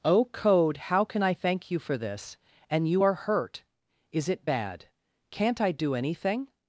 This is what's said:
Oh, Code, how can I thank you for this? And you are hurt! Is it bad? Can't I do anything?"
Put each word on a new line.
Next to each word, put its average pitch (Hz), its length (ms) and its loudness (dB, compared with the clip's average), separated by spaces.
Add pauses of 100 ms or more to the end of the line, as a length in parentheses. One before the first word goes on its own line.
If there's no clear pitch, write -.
Oh, 190 220 4
Code, 170 520 2
how 185 280 0
can 214 160 -4
I 190 120 2
thank 180 380 -4
you 175 80 -2
for 143 200 -2
this? 104 400 -8 (320)
And 160 180 0
you 190 160 2
are 196 120 4
hurt! - 500 -4 (480)
Is 156 180 -2
it - 160 -4
bad? 107 440 -4 (440)
Can't 226 300 -2
I 196 100 2
do 143 240 -2
anything?" 180 540 -4 (200)